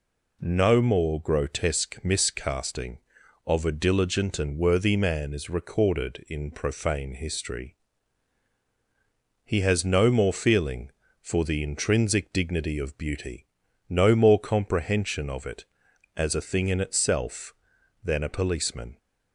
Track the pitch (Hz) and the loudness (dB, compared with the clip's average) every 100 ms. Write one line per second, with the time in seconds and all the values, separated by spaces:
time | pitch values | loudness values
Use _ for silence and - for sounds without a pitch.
0 | _ _ _ _ 87 90 98 120 120 98 | _ _ _ _ -4 2 4 4 4 2
1 | 80 78 80 78 71 - 87 - - - | 2 -2 0 0 0 -2 -2 -2 -6 -6
2 | 90 95 - - - 67 - - 62 - | 0 0 0 -2 -6 -4 -6 -8 -10 -12
3 | _ _ - _ - 82 80 76 92 95 | _ _ -20 _ -2 0 0 0 2 2
4 | 92 98 98 - 73 73 87 90 104 101 | 2 0 -2 -4 -4 0 2 4 2 2
5 | 95 78 73 71 - 85 - - 104 80 | 0 -2 -6 -8 -6 -6 -4 0 2 2
6 | 64 - - 78 73 - 71 - 82 73 | -4 -10 -10 -8 -8 -6 -6 -4 -4 -4
7 | 67 64 76 - - 62 64 _ _ _ | -6 -10 -8 -8 -8 -10 -12 _ _ _
8 | _ _ _ _ _ _ _ _ _ _ | _ _ _ _ _ _ _ _ _ _
9 | _ _ _ _ _ 104 95 90 92 92 | _ _ _ _ _ 0 2 2 2 4
10 | 117 123 98 - 117 107 73 62 60 _ | 6 6 2 2 2 2 0 -8 -12 _
11 | _ _ - 85 80 76 73 73 - 110 | _ _ -4 -2 0 -2 -2 -4 2 2
12 | 110 104 - 98 85 85 78 73 67 - | 4 0 0 -4 -2 -2 -2 -4 -6 -6
13 | 78 73 67 62 _ _ _ _ _ 87 | -6 -6 -8 -14 _ _ _ _ _ 4
14 | 101 113 110 104 - 107 101 90 - 104 | 4 8 6 6 4 -2 0 -2 0 -2
15 | 107 - 71 65 67 - - _ _ _ | -2 -6 -6 -8 -10 -14 -18 _ _ _
16 | _ - 78 78 - 95 95 92 95 - | _ -4 -2 -2 -2 -2 0 0 -2 -2
17 | - 78 60 - - _ _ _ _ _ | 0 0 -2 -10 -18 _ _ _ _ _
18 | 90 76 73 - 92 82 - - 62 - | -2 -2 -2 -2 -2 -2 -4 -6 -14 -16
19 | _ _ _ | _ _ _